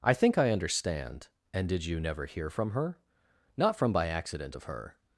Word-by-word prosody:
"I 125 - +6
think 235 - +5
I 135 -6 +6
understand. 80 - -1 0.3
And 95 -1 -1
did 90 -2 -1
you 85 -1 -2
never 80 -3 -3
hear 80 +1 -6
from 110 +3 -2
her?" 160 +9 -2 0.6
"Not 215 +4 +4
from 125 - +3
by 85 -5 +2
accident, 80 0 -5
of - - -12
her. - - -10
95 Hz, 195 wpm, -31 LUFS, 80-125 Hz, 0.6 s, I